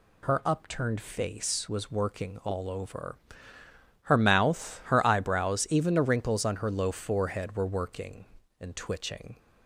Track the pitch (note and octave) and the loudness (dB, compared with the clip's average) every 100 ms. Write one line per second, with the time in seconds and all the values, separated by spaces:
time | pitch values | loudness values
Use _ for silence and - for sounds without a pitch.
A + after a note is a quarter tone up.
0 | _ _ - C3+ - D#3 - - A#2+ A2 | _ _ 0 0 0 -2 -4 -4 -2 -2
1 | - - F#2 - - - - G#2 - G#2+ | -4 -4 -4 -4 -4 -4 -4 -6 -2 -2
2 | G2+ - F#2+ G2 G#2 F#2 F#2 F#2 F#2+ - | -2 -2 -10 -6 -6 -4 -4 -6 -6 -8
3 | - - _ - - - - - _ _ | -10 -12 _ -20 -20 -20 -20 -20 _ _
4 | - C#3 G#2+ G2 A#2+ E3+ - - - B2+ | 2 6 8 6 6 0 -6 -14 2 4
5 | A#2 G#2 F#2+ F#2 F#2 G2+ - D3+ E3 E3+ | 6 4 2 0 0 -2 2 2 4 2
6 | B2+ A#2+ A#2+ G#2+ A2 G2+ A2 G2 F#2+ - | 4 2 2 0 0 0 -2 0 0 -2
7 | - G2+ F#2 G2 F#2 G#2 F#2+ F#2+ F2+ - | -2 0 0 -2 -4 -2 -2 -2 -4 -8
8 | F#2+ F#2+ - - _ _ F#2 - - F#2+ | -12 -12 -18 -20 _ _ -10 -10 -6 -4
9 | - - - - _ _ | -4 -10 -12 -18 _ _